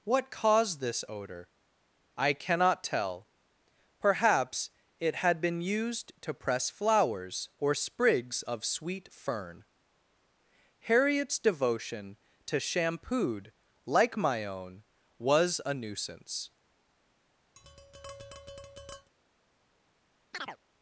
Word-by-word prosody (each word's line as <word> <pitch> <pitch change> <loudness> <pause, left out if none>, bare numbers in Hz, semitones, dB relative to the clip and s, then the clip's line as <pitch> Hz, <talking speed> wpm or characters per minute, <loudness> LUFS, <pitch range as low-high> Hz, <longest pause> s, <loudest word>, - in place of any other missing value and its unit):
What 260 +4 +1
caused 220 -6 +3
this 120 -3 -2
odor 100 -4 -12 0.7
I 140 +1 +3
cannot 180 +4 +2
tell 95 - -3 0.7
perhaps - - +3 0.3
it 165 -1 -1
had 175 -2 +3
been 170 0 -1
used 220 +5 -2
to 155 - -5
press 125 -1 0
flowers 205 - +1
or 145 0 +1
sprigs 125 - +2
of 120 -2 -6
sweet 180 +3 -2
fern. - - -7 1.1
Harriet's 280 +4 +3
devotion 120 - -1 0.3
to 150 - -1
shampooed, 165 - -2 0.3
like 230 -1 +4
my 120 - 0
own, 95 0 -11 0.3
was 155 +8 +4
a 140 - -1
nuisance. 110 -7 -5
155 Hz, 85 wpm, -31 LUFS, -, 1.1 s, like